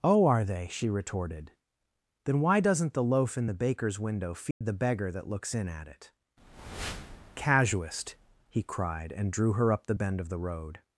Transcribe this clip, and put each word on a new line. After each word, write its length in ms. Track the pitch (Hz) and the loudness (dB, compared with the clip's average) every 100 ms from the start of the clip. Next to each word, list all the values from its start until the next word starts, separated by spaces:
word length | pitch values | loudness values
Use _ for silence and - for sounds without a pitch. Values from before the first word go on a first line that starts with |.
"Oh, 220 | 170 208 | 6 6
are 180 | 175 120 | 6 6
they?" 240 | 98 90 87 | 2 -2 -6
she 220 | - 117 | -2 0
retorted. 600 | 101 95 98 87 80 76 _ _ _ _ _ _ _ | 0 -2 -4 -4 -6 -12 _ _ _ _ _ _ _
"Then 160 | - 143 | 0 2
why 180 | 160 202 | 4 4
doesn't 340 | 202 170 165 | 4 2 0
the 100 | 139 | 0
loaf 340 | 120 131 131 - | 2 4 2 0
in 100 | 117 | -2
the 80 | |
baker's 460 | 92 123 127 113 98 | 0 0 0 -2 -2
window 340 | 110 104 90 | -4 -2 -4
feed 300 | 85 - - | -6 -8 -4
the 80 | 110 | -4
beggar 400 | 101 123 110 98 | 0 0 0 -2
that 160 | 90 - | -4 -6
looks 260 | 101 - | -8 -4
in 140 | 117 92 | -4 -4
at 200 | 80 76 | -6 -12
it?" 220 | 73 - _ _ _ - - - - - - - - - - | -18 -20 _ _ _ -20 -18 -12 -8 -8 -8 -12 -16 -16 -4
"Casuist!" 800 | - 135 117 101 82 - - - _ _ _ | 4 4 4 0 -4 -10 -12 -16 _ _ _
he 140 | 113 | -4
cried 500 | - - 87 80 80 | -4 -4 -4 -4 -8
and 180 | 95 101 | -4 -2
drew 240 | 98 110 | 2 2
her 180 | 104 113 | 4 2
up 140 | 107 - | 2 0
the 80 | |
bend 280 | 98 98 95 | -2 0 -2
of 80 | 85 | -4
the 100 | 87 | -4
road. 400 | 87 82 78 76 _ | -4 -6 -10 -14 _